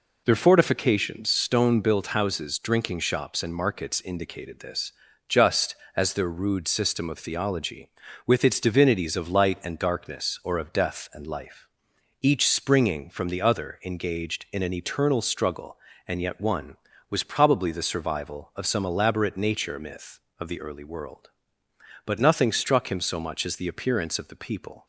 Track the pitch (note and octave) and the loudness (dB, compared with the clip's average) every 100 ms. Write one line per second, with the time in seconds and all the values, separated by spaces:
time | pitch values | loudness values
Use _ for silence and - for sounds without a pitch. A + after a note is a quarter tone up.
0 | _ _ - A2 F3+ F#3 - B2 C3 G#2 | _ _ 2 6 8 8 6 2 2 2
1 | - - A2 - - B2 A#2+ A#2 A2 G#2 | 0 -6 -4 -2 2 4 4 4 4 0
2 | - G#2+ G2+ F#2 D2 - - A2+ A2 F2 | 0 0 0 -2 -6 -6 -2 -2 0 -4
3 | - E2 C#2+ - E2+ F2 F#2 - D#2+ - | -4 -4 -6 -6 -6 -2 -4 -4 -8 -6
4 | F2+ F2 E2 - C2+ - - - - _ | -6 -8 -8 -10 -14 -14 -10 -10 -10 _
5 | _ _ _ A#2+ G#2 - - - - - | _ _ _ 4 6 4 -4 -8 -8 -2
6 | F#2+ - F2+ E2+ G2+ G2 E2+ - G2+ - | 0 0 -2 -2 -2 -2 -2 -2 -2 -2
7 | E2+ D#2 - E2 G2+ F2 - - - _ | -6 -8 -8 -4 -2 -4 -6 -10 -18 _
8 | - - - B2 C3 - A#2 A#2 C#3+ G2+ | -20 -10 2 6 6 4 4 6 6 6
9 | D#2+ F#2 E2 F#2+ G2 F#2 - E2 F2+ F2 | 0 -2 0 4 4 2 -6 -2 -2 -2
10 | - C#2 - - F2+ F2 D#2 G2+ F2 - | -6 -8 -8 -6 -4 -4 -2 0 0 -2
11 | - D2+ D2+ D2 C2 - _ _ _ _ | -16 -14 -8 -8 -10 -20 _ _ _ _
12 | _ _ C3+ C#3+ - - - C#3 A2+ D#2 | _ _ 0 2 2 0 4 4 4 0
13 | D2 - F2+ F2+ G#2+ F2+ D2 - F#2 F2 | -8 -6 -4 0 2 0 -4 -10 -8 -4
14 | F2 E2+ E2 - - G2 F2+ F2+ - - | -4 -4 -6 -10 -6 -4 -2 -2 -4 0
15 | D3 C3 - - G2 E2+ - - - - | 2 2 0 0 0 -2 -12 -18 -20 -20
16 | - F2+ F2+ - G#2 F2 B1+ D2 _ _ | -8 -4 -4 -2 -2 -2 -4 -18 _ _
17 | _ G2+ - - D3 A#2 F2+ D#2+ - F2 | _ -6 -4 4 4 6 0 -2 -4 -2
18 | D#2+ D2 D2 D2 - - F#2 G#2+ F#2 F2 | -2 -4 -6 -12 -12 -8 -4 -2 0 2
19 | A2 A2 G#2 F#2 G#2+ G#2 - C#2+ D2+ - | 2 2 -2 0 -2 -2 -6 -8 -10 -14
20 | - - _ _ E2 E2 D2 D2 D2 E2 | -18 -20 _ _ -8 -6 -8 -10 -10 -10
21 | C#2 - _ _ _ _ _ _ - - | -10 -14 _ _ _ _ _ _ -20 -14
22 | - G2+ C#3 - A#2+ - - C3 - F#2+ | -6 4 4 4 2 0 2 0 2 -4
23 | - E2+ E2 - F2+ - F2+ - C3 A#2+ | -4 -4 -6 -6 -6 -4 -6 -4 -2 0
24 | G2 - - - - G2+ - - | -2 -6 -8 -16 -8 -8 -8 -16